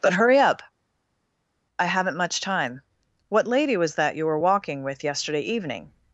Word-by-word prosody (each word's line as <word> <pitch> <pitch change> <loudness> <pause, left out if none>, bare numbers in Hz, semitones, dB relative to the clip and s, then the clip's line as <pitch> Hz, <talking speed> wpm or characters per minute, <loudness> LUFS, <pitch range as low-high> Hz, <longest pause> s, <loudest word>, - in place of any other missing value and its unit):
"But 190 - +5
hurry 235 +8 +6
up, 270 - +3 1.2
I - - +3
haven't 185 +1 0
much 175 -1 -1
time... 160 -10 -3 0.5
What 215 +1 +2
lady 255 +2 +2
was 165 -3 -1
that 150 -2 +1
you 155 - -3
were 155 -1 0
walking 170 -6 0
with 135 +2 -7
yesterday 150 0 -2
evening?" 230 +8 -6
175 Hz, 165 wpm, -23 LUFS, 150-210 Hz, 1.2 s, hurry